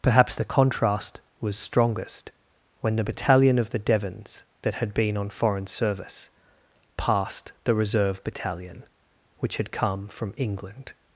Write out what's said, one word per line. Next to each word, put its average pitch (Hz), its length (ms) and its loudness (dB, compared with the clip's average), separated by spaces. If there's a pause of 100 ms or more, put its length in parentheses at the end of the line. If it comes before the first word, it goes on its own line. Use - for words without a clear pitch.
Perhaps 123 340 6
the 110 100 -2
contrast 123 760 2 (180)
was 104 160 -2
strongest - 760 0 (480)
when 110 160 0
the 110 80 0
battalion 131 560 4
of 110 100 -2
the - 80 -4
Devons 104 680 -2 (180)
that 107 120 0
had 104 200 -4
been 107 200 2
on 101 140 -2
foreign 98 380 0
service - 640 -4 (680)
passed - 560 -2 (120)
the 117 100 2
"reserve" 104 480 0
battalion 90 600 -8 (520)
which - 200 -4
had 107 140 -4
come 98 360 -2
from 104 300 -8
England. 104 560 -6 (220)